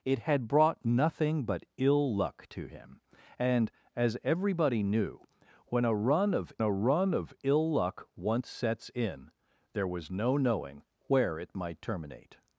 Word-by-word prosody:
It 135 -1 +1
had 140 -3 0
brought 155 +5 +4
nothing 150 +4 +2
but - - -3
ill 140 -2 +3
luck 100 - -3
to - - -9
him; - - -18 0.4
and, 125 -3 +2 0.2
as 120 -1 +1
everybody 165 - +1
knew, 105 +1 -1 0.5
when 120 0 +1
a 115 -2 +3
run 145 - +3
of - - -2
a 105 -2 +2
run 140 - +2
of - - -2
ill 155 +4 +3
luck 90 -7 -1
once 115 +3 -2
sets 115 -2 -3
in, 110 - -5 0.4
there 100 -2 -1
was 90 -3 -6
no 115 +8 +1
knowing 100 - -1 0.3
where 130 -12 +3
it 85 - -10
might 85 -4 -7
terminate. 80 - -9
120 Hz, 155 wpm, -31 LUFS, 100-145 Hz, 0.5 s, brought